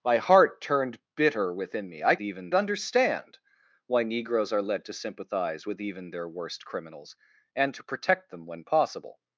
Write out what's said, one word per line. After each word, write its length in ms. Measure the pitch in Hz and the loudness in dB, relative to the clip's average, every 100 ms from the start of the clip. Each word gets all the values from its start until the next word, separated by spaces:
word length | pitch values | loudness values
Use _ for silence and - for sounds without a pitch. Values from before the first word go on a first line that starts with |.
My 140 | 123 117 | 2 2
heart 440 | - 190 165 - | 8 8 8 2
turned 380 | - 143 131 117 _ | -2 0 0 -6 _
bitter 380 | - 151 110 92 | 0 2 2 -2
within 340 | 90 92 110 95 | -2 -4 -6 -8
me. 160 | 80 | 0
I 120 | 92 127 | 2 2
even 300 | 104 92 90 | 0 -6 0
understand 880 | 180 202 202 - 247 254 92 - - _ _ _ _ _ | 0 0 -6 0 2 2 0 -8 -20 _ _ _ _ _
why 180 | 123 | 0
Negroes 480 | 113 117 117 117 104 | 2 -2 0 0 2
are 100 | 107 | 0
led 220 | 101 95 - | 0 -4 -4
to 80 | |
sympathize 720 | 98 110 101 95 98 85 80 104 | -10 -10 -10 -4 -2 -2 -4 -6
with 140 | 95 | -6
even 300 | 104 92 90 | -6 -8 -10
their 180 | 85 85 | -8 -8
worst 360 | 85 82 - | -8 -8 -10
criminals 520 | - 95 80 76 73 - _ _ _ | -8 -8 -8 -16 -18 -20 _ _ _
and 200 | 127 139 | -2 -2
to 100 | - | -2
protect 460 | - 131 - 185 _ | -12 -4 0 0 _
them 160 | 87 82 | -16 -12
when 180 | 85 | -12
possible. 560 | 80 156 127 - - - _ | 0 2 2 -4 -14 -20 _